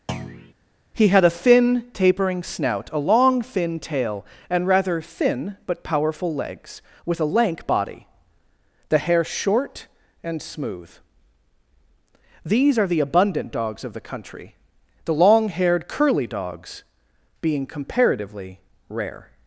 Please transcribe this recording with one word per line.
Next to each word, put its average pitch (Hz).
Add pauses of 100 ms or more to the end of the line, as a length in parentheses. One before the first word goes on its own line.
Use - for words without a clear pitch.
(960)
He 214
had 190
a 170
thin 247
tapering 185
snout, 117
a 160
long 240
thin 170
tail, 113 (240)
and 180
rather 185
thin 190
but -
powerful 156
legs, - (220)
with 170
a 151
lank 202
body, 104 (800)
the 156
hair 170
short - (360)
and 165
smooth. 98 (1600)
These 240
are 202
the 170
abundant 151
dogs 113
of 113
the 110
country, - (500)
the 160
long 214
haired 175
curly 208
dogs 90 (580)
being 147
comparatively 104 (280)
rare. 101 (140)